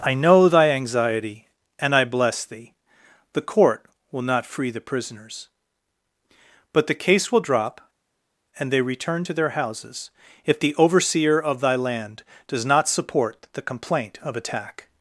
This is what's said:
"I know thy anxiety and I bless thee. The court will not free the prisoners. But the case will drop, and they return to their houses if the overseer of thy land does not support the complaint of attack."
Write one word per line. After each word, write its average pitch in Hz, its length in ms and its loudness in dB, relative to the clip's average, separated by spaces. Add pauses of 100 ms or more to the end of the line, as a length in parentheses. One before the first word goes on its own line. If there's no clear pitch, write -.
"I 131 120 0
know 180 340 6
thy 160 220 4
anxiety 117 760 -4 (300)
and 143 180 -2
I 131 100 6
bless 120 380 -2
thee. 117 300 -18 (600)
The 151 80 -2
court 156 440 2 (260)
will 131 120 -6
not 123 240 -2
free 127 240 -6
the 113 100 -10
prisoners. 113 680 -10 (1300)
But 151 140 2
the 156 80 -2
case - 360 0
will 233 80 4
drop, 123 420 -2 (800)
and 131 120 -4
they 131 100 2
return 147 420 -4
to 170 100 -8
their 156 160 -2
houses 120 600 -8 (340)
if 147 160 0
the 147 160 0
overseer 160 640 2
of 143 200 -4
thy 131 160 0
land 117 460 -6 (260)
does 120 180 -6
not 143 220 4
support - 680 -4
the 139 80 -8
complaint 123 600 -6
of 135 140 -8
attack." - 520 -10 (120)